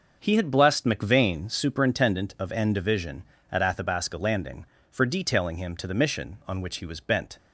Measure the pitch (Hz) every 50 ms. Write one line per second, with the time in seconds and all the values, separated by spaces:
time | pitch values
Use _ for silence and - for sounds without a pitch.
0 | _ _ _ _ - 202 214 220 202 147 127 135 143 147 139 - - 120 107 -
1 | 107 101 123 135 123 98 85 76 85 113 - - - 143 - - 139 127 123 -
2 | 135 113 95 92 98 101 - - 98 90 - 113 107 107 104 98 85 104 110 98
3 | 85 80 69 76 - _ _ _ _ _ - 92 95 92 95 - 92 - 87 87
4 | 87 - 90 80 92 107 110 98 82 65 62 - - _ _ _ _ _ _ -
5 | 131 123 156 190 180 - 127 98 90 85 82 85 92 87 87 82 - 90 92 110
6 | 151 147 - - 67 60 101 - _ - 95 95 92 87 - - - 78 82 82
7 | _ - 110 95 101 - - - _ _